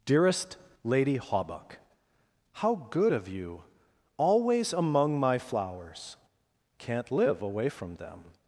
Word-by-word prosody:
'Dearest 185 +8 +3 0.3
Lady 135 +3 +2
Hawbuck, 100 -7 -5 0.8
how 220 +2 +1 0.2
good 225 - +3
of 100 -5 -1
you! 90 -2 -10 0.5
Always 235 +1 +3
among 150 -4 +2
my 130 -2 +3
flowers! 90 - -7 0.6
can't 120 -1 -5
live 85 - +2
away 105 +6 -2
from 90 -11 -11
them!' - - -16
130 Hz, 115 wpm, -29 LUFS, -, 0.8 s, Dearest